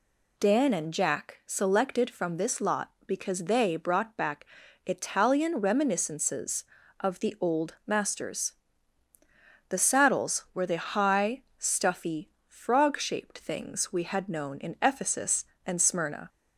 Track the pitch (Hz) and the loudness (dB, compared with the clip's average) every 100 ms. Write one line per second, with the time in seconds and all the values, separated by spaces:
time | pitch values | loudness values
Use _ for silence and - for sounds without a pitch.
0 | _ _ _ _ 202 214 285 185 156 160 | _ _ _ _ 4 4 4 2 -2 0
1 | 175 147 - - - - 190 202 262 - | 0 0 -4 -20 -10 -2 2 2 2 0
2 | 240 - 175 170 226 - 196 139 - _ | -2 -2 -6 -2 -2 -2 0 0 -4 _
3 | - 190 - 185 170 240 214 160 170 180 | -8 -6 -4 -4 0 2 2 0 0 0
4 | 226 - 156 147 - - - _ - 180 | -2 -4 -4 -4 -14 -20 -20 _ -6 -6
5 | - 196 226 285 320 330 196 247 294 165 | -2 2 4 4 2 0 2 2 2 0
6 | - 151 - 139 - - - - - _ | -4 -4 -4 -4 -6 -8 -8 -20 -20 _
7 | 196 180 220 - 175 160 165 - - 208 | -4 -2 -6 -2 -2 0 -4 -8 -2 -2
8 | 196 - 107 - - _ _ _ _ _ | 0 -6 -8 -6 -8 _ _ _ _ _
9 | _ _ _ _ - - _ 185 - 262 | _ _ _ _ -20 -20 _ 0 2 6
10 | 277 165 117 - - 190 185 165 - 214 | 6 4 0 -4 -6 -6 -2 -2 -2 0
11 | 196 196 208 262 _ _ - - 190 175 | 2 4 0 -4 _ _ -4 0 0 0
12 | 170 156 - _ _ - - 254 294 - | -6 -6 -8 _ _ -12 0 4 4 2
13 | - - - - - 160 - - - 175 | -6 -6 -8 -14 -8 -8 -6 -6 -4 -4
14 | 170 196 190 160 143 143 165 - 269 269 | -2 -4 -4 -6 -6 -8 -10 0 0 0
15 | 185 - - - - _ - 175 - 180 | -4 -4 -2 -4 -4 _ -6 0 0 0
16 | 151 - - _ _ | -4 -6 -14 _ _